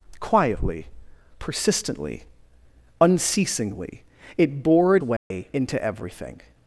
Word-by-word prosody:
Quietly, - - 0 0.5
persistently, 75 +1 -3 0.7
unceasingly 165 - +1 0.3
it 140 -5 +1
bored 175 +4 +5
way 110 -7 -6
into 135 -3 -3
everything. - - -9
140 Hz, 70 wpm, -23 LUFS, 115-175 Hz, 0.7 s, bored